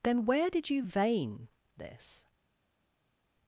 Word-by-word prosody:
"Then, 240 -1 +3
where 290 +9 +4
did 340 -4 -1
you 275 -2 +1
vein 195 - 0 0.3
this?" - - -6
240 Hz, 105 wpm, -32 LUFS, 195-280 Hz, 0.3 s, where